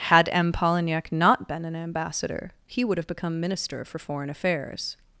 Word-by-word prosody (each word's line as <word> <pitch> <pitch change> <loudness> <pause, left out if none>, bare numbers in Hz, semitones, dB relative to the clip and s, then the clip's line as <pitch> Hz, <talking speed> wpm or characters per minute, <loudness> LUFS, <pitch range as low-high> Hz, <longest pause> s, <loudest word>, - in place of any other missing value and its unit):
Had 165 0 +8
M. 175 -1 +4
Polignac 170 -2 +1
not 175 +10 +5
been 165 - -6
an 165 0 -6
ambassador, 165 +2 -4
he 250 - -2
would 200 -6 +1
have 170 - -2
become 175 -1 -4
Minister 180 +2 -3
for 160 - -10
Foreign 145 -1 -6
Affairs. 160 -2 -2
170 Hz, 175 wpm, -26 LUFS, 160-175 Hz, -, Had